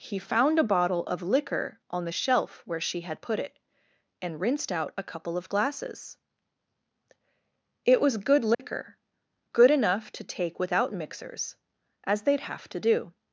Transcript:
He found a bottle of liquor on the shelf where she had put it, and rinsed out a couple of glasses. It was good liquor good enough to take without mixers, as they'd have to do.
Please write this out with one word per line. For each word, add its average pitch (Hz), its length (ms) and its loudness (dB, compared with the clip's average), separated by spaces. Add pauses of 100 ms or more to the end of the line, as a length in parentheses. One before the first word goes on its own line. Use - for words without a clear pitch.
He - 140 -6
found 269 400 2
a 214 140 2
bottle 180 320 2
of 175 180 -4
liquor 208 580 -2 (120)
on 175 140 -4
the 170 60 -4
shelf - 560 -2
where 165 140 -4
she 170 220 -4
had 165 180 -8
put 220 180 -4
it, - 220 -8 (640)
and 165 180 -6
rinsed 247 320 -2
out 165 260 -4
a 190 60 -6
couple 170 320 -6
of 175 140 -4
glasses. - 680 -4 (1700)
It 254 160 6
was 269 160 2
good 247 300 2
liquor - 520 -4 (540)
good 240 180 8
enough 220 440 2
to - 100 -14
take 170 340 -6
without 185 360 0
mixers, - 640 -10 (480)
as 208 160 0
they'd 285 260 2
have - 220 -10
to - 100 -6
do. 185 320 2 (220)